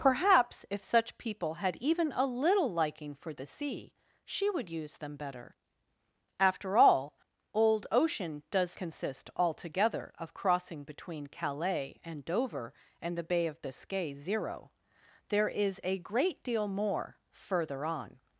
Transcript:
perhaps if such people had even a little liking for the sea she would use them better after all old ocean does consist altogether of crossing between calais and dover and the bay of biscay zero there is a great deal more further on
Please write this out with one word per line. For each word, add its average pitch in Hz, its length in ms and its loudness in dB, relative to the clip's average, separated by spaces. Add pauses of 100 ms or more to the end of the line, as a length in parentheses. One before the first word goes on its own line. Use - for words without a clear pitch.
perhaps 277 680 4
if 202 100 -6
such - 380 0
people 160 420 -4
had 185 140 0
even 311 380 0
a 269 120 2
little 269 460 2
liking 156 420 -2
for 147 220 -8
the 131 100 -8
sea 202 500 -8 (320)
she - 240 -2
would 208 200 -2
use 160 300 -6
them 147 180 -8
better 135 400 -10 (840)
after 190 380 2
all 170 420 6 (340)
old 220 380 4
ocean 190 580 2
does 185 300 0
consist 165 580 -6
altogether 175 840 0
of 165 160 -8
crossing 175 500 0
between 147 440 -10
calais 151 760 -4
and 156 220 -10
dover 165 480 -2 (260)
and 170 160 -4
the 170 80 -4
bay 170 220 0
of 151 160 -6
biscay 151 500 -6
zero 143 600 -6 (580)
there 208 180 2
is 196 340 -2
a 190 180 -2
great 262 440 -2
deal 220 240 0
more 196 500 -2 (140)
further 156 540 -2
on 135 340 -6 (200)